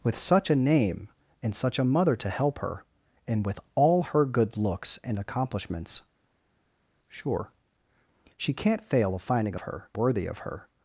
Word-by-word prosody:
With 115 -2 0
such 185 +1 +5
a 155 - +5
name 120 - +2 0.3
and 110 -3 -2
such 125 +3 +1
a 130 - +2
mother 160 +3 +4
to 100 - -4
help 140 +9 -1
her, - - -6 0.4
and 110 -3 -1
with 100 -3 -4 0.2
all 165 +6 +6
her 150 -3 +3
good 115 -4 0
looks 100 -3 -1
and 110 -5 -4
accomplishments, 100 -6 -4 1.1
sure, - - -5 0.9
she 145 - -1
can't 215 +8 0
fail 110 - +2
of 95 - -8
finding 110 -4 0
a - - -5
her - - -11
worthy 110 -6 0
of - - -8
her. - - -11
120 Hz, 165 wpm, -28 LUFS, 100-140 Hz, 1.1 s, all